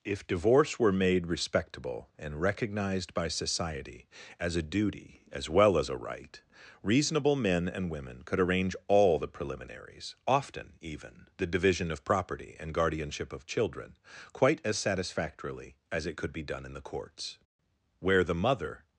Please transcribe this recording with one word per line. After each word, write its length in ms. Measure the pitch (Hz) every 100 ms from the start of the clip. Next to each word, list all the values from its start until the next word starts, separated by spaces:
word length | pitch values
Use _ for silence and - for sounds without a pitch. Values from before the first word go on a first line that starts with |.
"If 220 | - 101
divorce 540 | - 92 101 131 151 -
were 120 | 113
made 360 | 95 92 90 82
respectable, 800 | 82 - 92 - - 65 58 - -
and 240 | 76 73
recognized 720 | 92 104 113 104 98 95 -
by 140 | - 82
society 800 | - 85 - 87 71 - - _ - - -
as 160 | 87
a 80 | 85
duty, 640 | 78 98 104 - - - _
as 200 | 71 71
well 260 | 85 107 85
as 140 | 67
a 60 | 64
right, 460 | 55 60 60 - _ - - -
reasonable 540 | 95 123 147 156 143 139
men 320 | 107 87 87
and 220 | 98 90
women 320 | 76 64 62
could 180 | - 92
arrange 340 | 90 92 92 92 -
all 300 | 101 101 76
the 100 | 71
preliminaries, 880 | - 69 67 62 58 - - - - -
often, 520 | 139 - - 57 -
even, 480 | 82 73 60 - - -
the 100 | 90
division 460 | 90 95 87 85
of 140 | 78 -
property 500 | 101 90 67 55 -
and 140 | 78
guardianship 640 | 80 82 80 73 - 76
of 120 | 69 -
children, 520 | - 101 - - - - - -
quite 300 | - 131 160
as 140 | 107 104
satisfactorily 1000 | - 92 92 - 78 - 71 65 65 _ _
as 140 | 85 82
it 100 | 76
could 160 | 80
be 120 | 80
done 200 | 71 69
in 80 | 65
the 100 | 69
courts. 560 | - - - - - - _ _ _ _ _ _
Where 240 | 92 95
the 100 | 87
mother 520 | 85 110 127 78 - _